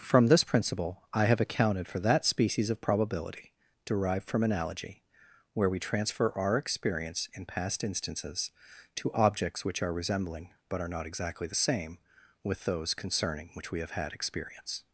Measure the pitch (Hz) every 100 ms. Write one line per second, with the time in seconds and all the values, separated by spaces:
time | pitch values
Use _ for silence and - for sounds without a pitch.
0 | - 131 117 165 - 120 - 90 87 95
1 | _ 110 107 117 110 - 113 92 87 95
2 | 101 151 - - 110 - 107 110 - 104
3 | 110 87 85 - - _ _ _ - 104
4 | 95 95 - 117 110 98 82 87 - -
5 | _ _ - - _ 110 95 92 - 107
6 | 107 - 113 - 95 120 - - - 82
7 | 82 85 - - 90 - 92 - 110 92
8 | - 80 76 - - _ - - - -
9 | - - 107 101 87 - 98 - 90 85
10 | 87 98 90 80 90 _ _ 92 87 85
11 | 80 80 87 - 85 - - 120 80 87
12 | _ _ - _ 101 95 - 85 80 -
13 | 92 - 90 76 80 87 - 85 80 -
14 | 76 - - 85 73 - - - _